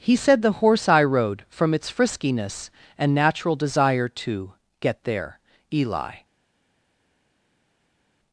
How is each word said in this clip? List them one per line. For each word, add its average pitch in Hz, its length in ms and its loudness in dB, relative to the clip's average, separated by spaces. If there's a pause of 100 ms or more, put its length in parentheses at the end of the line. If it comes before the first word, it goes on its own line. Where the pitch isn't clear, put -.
He 247 120 4
said 262 260 4
the 214 220 0
horse 220 260 2
I 156 140 6
rode, 120 440 0
from 160 280 -2
its - 160 -8
friskiness, 127 800 -4 (260)
and 143 160 0
natural 156 420 0
desire 135 540 0 (160)
to 95 280 -6 (260)
"get - 240 -4
there, 98 360 -6 (340)
Eli!" 107 460 -4 (2250)